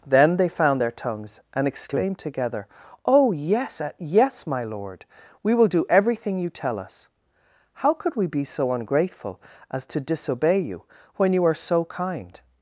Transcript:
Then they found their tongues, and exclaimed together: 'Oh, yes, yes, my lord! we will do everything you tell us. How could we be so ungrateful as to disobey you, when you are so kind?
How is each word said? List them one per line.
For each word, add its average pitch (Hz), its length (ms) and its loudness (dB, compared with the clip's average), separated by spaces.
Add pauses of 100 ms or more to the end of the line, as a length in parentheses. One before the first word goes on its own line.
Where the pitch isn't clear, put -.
Then 143 320 6
they 180 120 2
found 139 320 0
their 120 120 0
tongues, 107 500 -10 (100)
and 135 160 -2
exclaimed 180 500 -4
together: 123 520 -6 (340)
'Oh, 262 300 4
yes, 175 480 -4 (160)
yes, 202 500 2
my 131 160 -4
lord! 101 400 -10 (400)
we 220 100 2
will 233 140 6
do 170 220 2
everything 202 480 2
you 175 140 -4
tell 120 260 -6
us. - 320 -14 (640)
How 320 220 0
could - 200 -4
we 196 120 0
be 143 160 -2
so 135 280 -2
ungrateful 123 720 -2 (300)
as 131 160 -6
to - 120 -4
disobey 156 600 0
you, 98 240 -6 (320)
when 190 180 2
you 185 120 2
are 160 100 4
so 170 280 0
kind? 165 560 -8 (220)